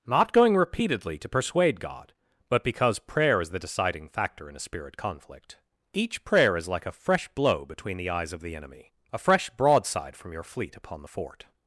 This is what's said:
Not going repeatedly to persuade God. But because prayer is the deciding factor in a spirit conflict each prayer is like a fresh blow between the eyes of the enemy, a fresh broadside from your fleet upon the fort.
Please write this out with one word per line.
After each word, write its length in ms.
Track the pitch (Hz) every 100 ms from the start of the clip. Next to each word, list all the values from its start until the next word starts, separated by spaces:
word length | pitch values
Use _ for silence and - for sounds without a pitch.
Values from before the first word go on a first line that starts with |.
Not 280 | - 135 214
going 220 | 233 233
repeatedly 600 | 196 175 - 226 113 90 78
to 100 | -
persuade 500 | 131 - 170 180 101
God. 340 | - - - _ _ _ _
But 140 | 123
because 360 | 127 - 123 101
prayer 400 | - 151 151 104
is 120 | 82
the 80 | 92
deciding 500 | 82 - 92 82 78
factor 400 | - 101 - 73
in 60 |
a 40 | 71
spirit 380 | - 87 71 -
conflict 600 | 104 76 - 67 _ - _ _ _
each 320 | 190 226 -
prayer 320 | - 202 120 85
is 120 | 85
like 180 | 87 92
a 60 |
fresh 360 | - - 185 -
blow 360 | - 139 80 71
between 320 | - 107 92
the 120 | 90
eyes 220 | 87 82
of 100 | 85
the 120 | 85
enemy, 380 | 80 69 65 - _ _
a 60 | 113
fresh 320 | - 185 -
broadside 680 | - 139 139 - - 69 -
from 160 | 90
your 120 | 80
fleet 320 | - - 98 -
upon 260 | - 80
the 60 | 73
fort. 400 | - 85 - - _